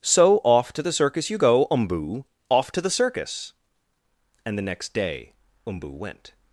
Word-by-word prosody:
So 185 +3 +6
off 120 +1 +3
to 155 - -6
the 175 - -3
circus 155 0 0
you 215 - -4
go, 120 - +4
Umboo! 95 - -3 0.3
Off 130 - +2
to 180 - -3
the 190 +1 -3
circus!" 250 +6 -3 0.9
And 105 -2 -6
the 100 - -4
next 95 -2 -8
day - - -5 0.3
Umboo 85 -6 -10
went. 70 - -14
125 Hz, 165 wpm, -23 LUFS, -, 0.9 s, So